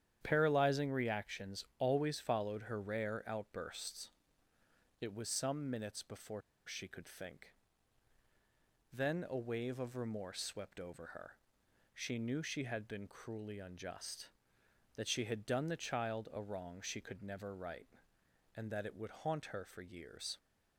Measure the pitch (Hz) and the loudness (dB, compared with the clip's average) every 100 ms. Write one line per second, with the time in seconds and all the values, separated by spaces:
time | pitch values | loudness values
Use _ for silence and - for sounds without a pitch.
0 | _ _ - 151 156 143 139 139 143 135 | _ _ 4 8 8 10 8 6 4 4
1 | 117 107 - - 98 98 - _ 127 139 | 4 2 0 -6 -6 -6 -10 _ 6 6
2 | 151 147 - 113 104 107 110 110 98 110 | 4 0 4 4 4 0 -2 -2 2 2
3 | 107 110 - 110 101 92 82 - - - | 2 0 -2 -4 -2 -4 -4 -4 -6 -8
4 | - _ _ _ _ _ _ _ _ _ | -12 _ _ _ _ _ _ _ _ _
5 | 117 104 113 - 131 147 139 120 107 - | -4 -2 0 2 2 2 0 0 0 -4
6 | - 104 - 107 - _ - - 98 - | -8 -10 -4 -6 -6 _ -8 -6 -6 -8
7 | 85 - 92 - - _ _ _ _ _ | -10 -8 -8 -8 -20 _ _ _ _ _
8 | _ _ _ _ _ _ _ _ _ 120 | _ _ _ _ _ _ _ _ _ 2
9 | 135 170 - 131 117 117 123 127 123 127 | 2 4 0 -2 2 2 2 0 -2 0
10 | 117 107 92 - - - 95 - 87 85 | 0 0 -4 -4 -4 -4 -6 -6 -6 -6
11 | 82 - 50 - _ _ _ _ _ - | -10 -8 -10 -14 _ _ _ _ _ -6
12 | - 120 113 139 156 151 127 113 107 104 | 0 2 2 2 2 0 0 -2 -2 -6
13 | 98 - - 113 107 101 92 87 90 92 | -6 -8 -6 -4 -4 -4 -6 -6 -6 -6
14 | - - - _ _ _ _ _ _ - | -8 -8 -12 _ _ _ _ _ _ -4
15 | 110 - 110 110 101 123 156 165 - 127 | 0 2 2 0 2 2 2 0 0 2
16 | 113 110 110 101 104 98 90 90 - 113 | 2 0 -2 -6 -2 -4 -4 -6 -4 -4
17 | - 95 101 98 101 98 90 71 - - | -6 -8 -4 -4 -4 -2 -4 -4 -10 -20
18 | - _ _ _ _ - 110 104 104 92 | -20 _ _ _ _ -6 -2 0 -2 -4
19 | 107 - 156 156 - 101 90 - 90 87 | -8 -2 0 0 -2 -6 -6 -10 -10 -10
20 | 67 - - - _ _ _ | -10 -6 -6 -6 _ _ _